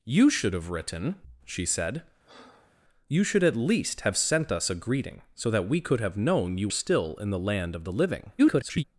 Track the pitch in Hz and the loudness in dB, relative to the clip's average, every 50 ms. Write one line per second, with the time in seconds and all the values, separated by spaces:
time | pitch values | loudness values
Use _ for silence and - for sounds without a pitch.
0 | _ 110 131 190 262 294 285 - - 101 90 87 80 87 87 82 - - - 82 | _ 2 4 6 6 6 6 2 0 -2 -2 -2 -6 -6 -6 -6 -6 -8 -8 -4
1 | 92 147 196 - - - - - - - - - 90 - - - 85 85 123 165 | -4 -6 -6 -6 -14 -20 -20 -20 -16 -10 -6 -4 -2 -2 -2 -2 -2 -4 -6 -8
2 | - _ _ _ _ _ - - - - - _ _ _ _ _ _ _ _ _ | -12 _ _ _ _ _ -20 -20 -20 -20 -20 _ _ _ _ _ _ _ _ _
3 | _ _ 139 175 208 - - 202 185 165 131 117 117 165 233 180 - - - - | _ _ 0 0 0 2 2 4 4 4 2 2 0 2 0 0 0 -4 -8 -2
4 | - 107 95 - - - 151 160 156 - 98 82 - - 92 87 - 113 131 139 | -2 -2 0 0 0 2 0 0 0 -2 -2 -2 -2 -4 -4 -4 -2 -2 -2 -2
5 | - - - - - _ _ - - 117 107 107 87 101 147 175 - - 143 117 | -2 -6 -12 -16 -20 _ _ -4 -2 0 0 0 0 0 -2 -2 2 0 0 0
6 | 113 95 90 101 107 151 190 147 92 90 90 92 104 101 - - - - 185 131 | 0 -2 -2 0 0 2 2 2 0 0 -2 -2 -2 -2 -2 -4 0 2 2 2
7 | 85 80 - - 104 101 98 90 90 101 104 98 87 85 85 85 80 92 90 113 | 2 -2 -6 -6 -4 -2 -2 0 0 0 0 0 -2 -4 -6 -8 -8 -6 0 0
8 | 180 180 101 71 - 104 - - 277 311 - 143 - - - 175 147 _ _ | 0 0 0 -6 -8 -14 2 4 4 6 6 2 0 0 -6 -6 -6 _ _